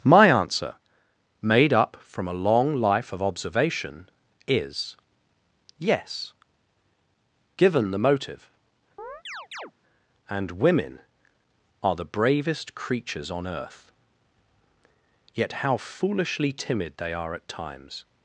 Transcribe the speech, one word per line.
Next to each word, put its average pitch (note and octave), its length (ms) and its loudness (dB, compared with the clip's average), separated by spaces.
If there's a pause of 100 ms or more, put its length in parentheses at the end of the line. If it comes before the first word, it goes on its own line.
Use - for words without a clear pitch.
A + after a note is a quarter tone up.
My F3+ 260 10
answer, F#2+ 480 0 (640)
made A#2+ 280 6
up A2+ 320 2
from - 240 -8
a F2+ 120 -4
long A#2+ 420 2
life G#2+ 320 0
of F#2 80 -6
observation, F#2 880 -4 (380)
is: C#2+ 480 -4 (800)
"Yes! - 560 -4 (1200)
Given D3+ 360 4
the G2 100 -2
motive, C3 480 0 (1800)
and G2 220 -4
women F#2 480 0 (840)
are F#2 140 0
the E2 160 -10
bravest C#3+ 640 -2
creatures F2 560 -6
on F2 160 -6
earth." D2+ 420 -10 (1400)
Yet - 300 -4
how C3+ 140 0
foolishly F3+ 760 -4
timid G2+ 460 -4
they E2+ 160 -6
are E2+ 220 -6
at - 120 -16
times! C#2 560 -14 (220)